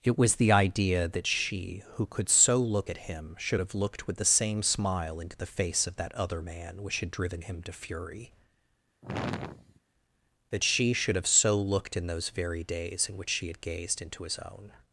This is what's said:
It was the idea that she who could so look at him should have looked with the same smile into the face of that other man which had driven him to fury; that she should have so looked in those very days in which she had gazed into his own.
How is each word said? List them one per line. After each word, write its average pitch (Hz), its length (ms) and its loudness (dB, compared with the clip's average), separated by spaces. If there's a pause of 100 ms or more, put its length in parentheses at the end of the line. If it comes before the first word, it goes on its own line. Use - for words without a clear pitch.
It 123 140 4
was 123 200 6
the 110 140 6
idea 92 560 4
that 87 200 -4
she 95 560 -4 (100)
who 110 140 -2
could 107 200 -4
so - 300 6
look 110 320 0
at - 180 -8
him 80 320 -8
should - 220 0
have 92 160 -4
looked 101 320 -2
with 92 120 -4
the 107 60 -4
same 107 380 2
smile 92 560 0
into 82 180 -10
the 90 100 -6
face - 420 0
of 92 80 -8
that - 180 -6
other 87 260 -2
man 85 460 -10
which - 160 -2
had 87 100 -4
driven 87 340 -4
him 87 200 -8
to 90 80 -8
fury; 87 600 -10 (2250)
that 104 140 0
she 120 280 4
should 113 220 2
have 90 140 0
so - 280 6
looked 98 400 0
in 87 120 -2
those 85 220 -4
very 85 340 -2
days 85 440 -2
in 98 80 -10
which 95 140 -8
she - 160 -2
had 82 140 -8
gazed 85 420 -6
into 87 220 -10
his - 140 -6
own. 98 340 -14 (200)